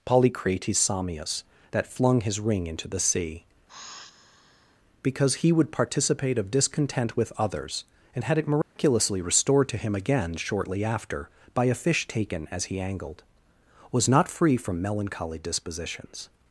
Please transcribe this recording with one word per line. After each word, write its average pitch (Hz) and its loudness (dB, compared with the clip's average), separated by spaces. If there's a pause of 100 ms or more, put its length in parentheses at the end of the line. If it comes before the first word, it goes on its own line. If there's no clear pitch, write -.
Polycrates 110 4
Samius, 90 -2 (300)
that 107 0
flung 127 4
his 101 -4
ring 104 0
into 80 -8
the 95 -6
sea, 82 -2 (1600)
because 135 2
he 165 4
would 160 4
participate 135 0
of 98 -4
discontent 135 0
with 110 0
others, 87 -4 (300)
and 120 -4
had 151 2
it 151 -2
miraculously 135 2
restored 135 2
to - -4
him 107 -2
again 98 0
shortly 98 -2
after, 107 -4 (260)
by 123 2
a 123 4
fish - 0
taken 92 -4
as 87 -6
he 95 -4
angled, 92 -6 (680)
was 123 2
not 139 4
free 156 2
from 90 -4
melancholy 98 -4
dispositions. 80 -8 (200)